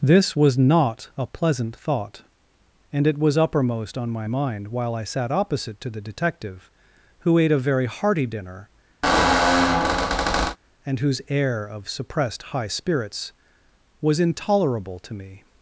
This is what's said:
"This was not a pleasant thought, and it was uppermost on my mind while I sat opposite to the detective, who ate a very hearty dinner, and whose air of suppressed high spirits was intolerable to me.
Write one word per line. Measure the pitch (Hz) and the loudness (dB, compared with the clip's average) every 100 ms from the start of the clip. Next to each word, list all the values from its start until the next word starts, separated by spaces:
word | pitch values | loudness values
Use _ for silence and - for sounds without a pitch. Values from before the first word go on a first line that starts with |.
"This | 131 185 190 | 8 6 6
was | 147 147 127 | 4 4 6
not | 131 165 131 113 - - | 6 6 2 -2 -14 -8
a | 123 | -8
pleasant | - 165 131 113 - | -2 0 0 -4 -6
thought, | - 127 101 - _ _ _ _ _ _ _ | -4 -4 -4 -14 _ _ _ _ _ _ _
and | 143 143 | 0 0
it | 143 | 2
was | 156 143 | 2 4
uppermost | 160 151 127 113 107 135 | 2 2 0 -2 -6 -6
on | 120 | -6
my | 113 107 | -4 -4
mind | 127 139 107 101 | -2 -2 -4 -6
while | 120 120 | -4 -4
I | 113 | -4
sat | 104 139 120 | -6 -4 -2
opposite | 160 202 143 - 107 | -2 -2 -4 -6 -10
to | 131 | -10
the | 110 | -10
detective, | 107 - 170 - 104 92 - _ _ _ _ _ | -12 -4 -4 -4 -12 -12 -20 _ _ _ _ _
who | 170 165 | 2 4
ate | 160 | 4
a | 147 | 2
very | 131 131 123 | 2 0 0
hearty | - 208 180 123 | 0 0 0 -2
dinner, | 107 92 92 101 _ _ _ - - - 262 262 269 262 269 262 175 180 - - 64 - - _ _ - | -4 -10 -16 -18 _ _ _ 0 2 4 2 2 2 2 2 0 -2 -2 -2 0 0 -2 -6 _ _ -4
and | 131 | 0
whose | 143 131 - | 0 -2 -2
air | 143 139 113 104 | 0 0 -2 -6
of | 107 101 | -10 -10
suppressed | - 127 - 127 - - | -10 -6 -2 -2 -4 -8
high | 139 107 | -6 -4
spirits | - - 156 104 - - _ _ _ _ _ _ _ | -4 -2 -2 -2 -10 -12 _ _ _ _ _ _ _
was | 156 151 | 0 2
intolerable | 170 160 - 202 165 117 95 90 | 2 0 0 2 2 -2 -6 -12
to | - | -12
me. | 104 95 98 _ _ | -12 -12 -20 _ _